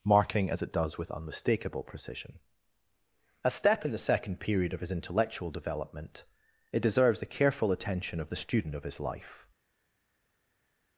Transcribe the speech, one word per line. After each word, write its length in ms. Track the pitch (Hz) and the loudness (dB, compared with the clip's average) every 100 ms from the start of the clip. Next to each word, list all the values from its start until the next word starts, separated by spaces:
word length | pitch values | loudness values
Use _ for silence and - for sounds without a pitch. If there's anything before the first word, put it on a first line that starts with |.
Marking 460 | 104 104 101 107 95 | 8 6 6 0 0
as 140 | 82 | -2
it 100 | 80 | -2
does 240 | 87 80 - | 0 0 -2
with 140 | 82 | -6
unmistakable 720 | 76 80 - - 110 - 69 | -6 -6 -2 0 0 -2 -6
precision 560 | - 73 - - - - _ _ _ _ _ _ _ _ _ _ | -8 -10 -10 -10 -12 -18 _ _ _ _ _ _ _ _ _ _
a 80 | 127 | 0
step 320 | - 202 220 | 2 2 2
in 80 | - | 0
the 60 | 113 | 2
second 420 | - 104 - 90 | 2 2 0 -4
period 320 | - 101 87 | 0 2 0
of 100 | 87 | -2
his 100 | 87 | -4
intellectual 580 | 87 - 90 110 - 87 | -4 0 0 0 -2 -6
development, 760 | 80 82 76 71 78 80 - - _ _ _ _ | -6 -6 -6 -6 -10 -12 -14 -18 _ _ _ _
it 80 | 120 | 0
deserves 420 | 110 117 127 104 | 2 4 4 2
the 60 | |
careful 460 | - - 139 - 104 | -4 2 2 4 0
attention 480 | 92 - 90 - 82 | 0 0 -2 -4 -6
of 100 | 78 | -2
the 60 | |
student 400 | 87 - 113 80 | -2 2 0 0
of 80 | 73 | -6
his 160 | 71 - | -6 -4
life. 460 | 69 - - - - _ _ _ _ _ _ _ _ _ _ _ _ _ _ | -4 -6 -12 -20 -20 _ _ _ _ _ _ _ _ _ _ _ _ _ _